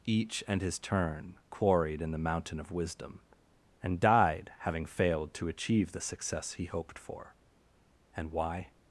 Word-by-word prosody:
Each 110 Hz, -1 st, +1 dB
and 100 Hz, -2 st, +1 dB
his 90 Hz, -3 st, -1 dB
turn 90 Hz, 0 st, -2 dB
quarried 85 Hz, -6 st, +3 dB
in 80 Hz, -1 st, -3 dB
the 80 Hz, -, -4 dB
mountain 80 Hz, 0 st, -2 dB
of 75 Hz, -, -11 dB
Wisdom, 85 Hz, -1 st, -6 dB, 0.6 s
and 90 Hz, -1 st, -1 dB
died -, -, +6 dB
having 80 Hz, -2 st, -3 dB
failed 80 Hz, -2 st, +1 dB
to 85 Hz, -, -4 dB
achieve 100 Hz, +3 st, +1 dB
the -, -, -8 dB
success -, -, -3 dB
he -, -, -6 dB
hoped 85 Hz, 0 st, -7 dB
for. -, -, -13 dB, 0.8 s
And 80 Hz, -1 st, -6 dB
why? 85 Hz, +3 st, -3 dB
85 Hz, 155 wpm, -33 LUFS, 80-95 Hz, 0.8 s, died